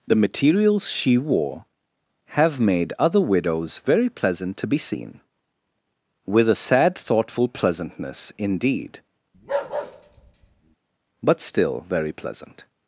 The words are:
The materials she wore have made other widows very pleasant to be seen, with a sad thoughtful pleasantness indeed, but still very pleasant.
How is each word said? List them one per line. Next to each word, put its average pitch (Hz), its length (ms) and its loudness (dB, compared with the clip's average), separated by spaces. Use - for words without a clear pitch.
The 113 80 4
materials 185 720 2
she - 280 2
wore 85 480 -2
have 151 300 0
made 90 380 0
other 170 240 2
widows 85 580 0
very 214 300 0
pleasant 92 480 -4
to - 100 -4
be 131 100 0
seen, - 440 -8
with 110 240 4
a 104 60 4
sad 147 400 2
thoughtful 120 520 0
pleasantness 82 880 -4
indeed, 101 640 -2
but 156 180 2
still 69 480 0
very 80 240 -2
pleasant. - 520 -14